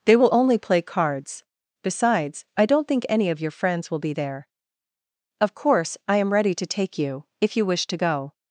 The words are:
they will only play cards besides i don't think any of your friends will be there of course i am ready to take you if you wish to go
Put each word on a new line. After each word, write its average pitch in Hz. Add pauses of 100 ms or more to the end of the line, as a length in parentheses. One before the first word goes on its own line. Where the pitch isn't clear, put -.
they 214
will 233
only 247
play 175
cards 147 (380)
besides 190 (100)
i 214
don't 294
think 262
any 214
of 156
your 156
friends 175
will 156
be 151
there 139 (920)
of 208
course 208 (100)
i 202
am 202
ready 208
to 175
take -
you 139 (140)
if -
you 220
wish 180
to 175
go 151 (180)